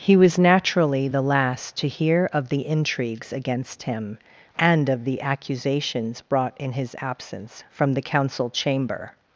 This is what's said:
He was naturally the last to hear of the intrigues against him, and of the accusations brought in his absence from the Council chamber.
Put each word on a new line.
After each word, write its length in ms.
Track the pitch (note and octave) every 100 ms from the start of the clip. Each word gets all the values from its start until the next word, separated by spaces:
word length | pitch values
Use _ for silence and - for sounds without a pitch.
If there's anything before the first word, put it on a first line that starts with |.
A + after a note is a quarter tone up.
He 140 | - G3
was 220 | F3+ F3
naturally 680 | F3+ F#3 - F3+ D#3 C3+ C3+
the 140 | C3+
last 540 | C3+ C#3 C3 B2+ - -
to 100 | D3
hear 400 | - D#3+ E3+ F3+
of 160 | D3+ B2+
the 180 | C#3
intrigues 680 | C#3 D#3 D3 - A#2+ A2+ -
against 500 | C3 C3 B2 C3 -
him, 340 | - A2 G#2+ A2 _ - _
and 340 | - E3+ D#3+ C3+
of 160 | B2+
the 140 | A#2+ C3
accusations 960 | C#3 C#3 - C3 C#3 C#3+ - B2 A2+ A#2
brought 320 | _ C3+ B2+ -
in 160 | C3+
his 220 | B2 B2 -
absence 600 | C3+ B2+ - G2 G#2+ - -
from 240 | - C#3+
the 80 | C3
Council 480 | - C#3+ C#3 - B2
chamber. 600 | - D3 C3+ B2 G2 F#2 _ _